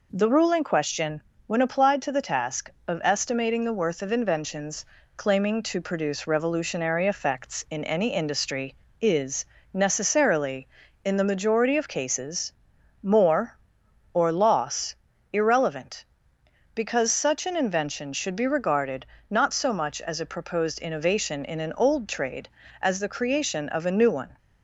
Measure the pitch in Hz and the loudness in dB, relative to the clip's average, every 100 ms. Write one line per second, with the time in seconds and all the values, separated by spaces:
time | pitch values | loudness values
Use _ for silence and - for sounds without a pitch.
0 | _ 185 214 285 339 339 294 156 147 - | _ 0 4 4 4 2 2 0 0 -2
1 | 156 151 _ _ - 226 254 - 269 285 | -4 -4 _ _ -2 0 2 4 4 4
2 | 285 277 - 139 123 - - _ - 170 | 0 -2 0 -2 -2 -6 -10 _ -6 0
3 | 175 202 - 233 226 233 233 214 165 165 | 2 0 0 -2 0 -2 -2 -2 -2 -2
4 | 196 233 208 160 151 151 151 151 - - | -2 -2 0 0 -2 -8 -8 -10 -14 -20
5 | _ - 208 196 202 220 220 190 - 170 | _ -4 2 2 2 -2 -2 -6 -4 -4
6 | 151 143 - 156 165 170 170 175 160 165 | -2 -4 0 0 2 -2 -2 -2 -2 0
7 | 196 202 147 127 - - - 156 - 160 | 0 0 -2 -2 -6 -12 -8 -8 -4 -2
8 | 226 - 151 139 - 135 135 - _ _ | 0 -2 -2 -2 -4 -4 -6 -12 _ _
9 | 226 156 135 - - - _ 190 196 - | 2 2 0 -6 -10 -20 _ 0 0 0
10 | 202 302 269 160 143 131 - - - _ | 2 4 4 4 0 -6 -12 -20 -20 _
11 | 196 196 196 196 214 220 254 294 294 165 | 0 2 2 2 2 4 4 2 -2 -6
12 | 127 - 135 175 - _ _ _ _ _ | -4 -4 -4 -8 -8 _ _ _ _ _
13 | 196 214 175 160 233 - _ _ _ _ | 4 6 6 4 0 -12 _ _ _ _
14 | _ 175 170 170 220 151 127 - - - | _ 2 2 4 4 4 2 -6 -8 -10
15 | _ _ _ 202 214 247 233 139 127 - | _ _ _ 0 4 4 2 -2 -12 -18
16 | _ _ _ _ _ _ _ - 214 233 | _ _ _ _ _ _ _ -6 0 2
17 | 226 - 294 302 370 349 247 170 147 - | 2 2 0 0 -2 -2 0 0 -2 -6
18 | 143 135 190 185 254 294 196 147 135 131 | -8 -6 -6 -2 -2 0 2 0 0 -8
19 | - - _ 208 277 - 285 185 147 - | -12 -20 _ 0 0 0 -2 0 -4 -4
20 | - 160 160 180 - 175 160 - 165 160 | -8 -6 -6 -8 -4 -2 -2 -4 -8 -2
21 | 165 208 - 147 - 160 160 - 262 302 | 0 0 -2 -6 -6 -6 -6 2 2 2
22 | 208 - 135 135 - _ - - 190 190 | -2 -6 -4 -6 -14 _ -20 -2 -2 0
23 | 202 - 247 285 277 156 147 160 175 196 | -6 -2 0 0 0 -4 -4 -2 0 4
24 | 233 147 120 - _ _ | 4 4 -6 -16 _ _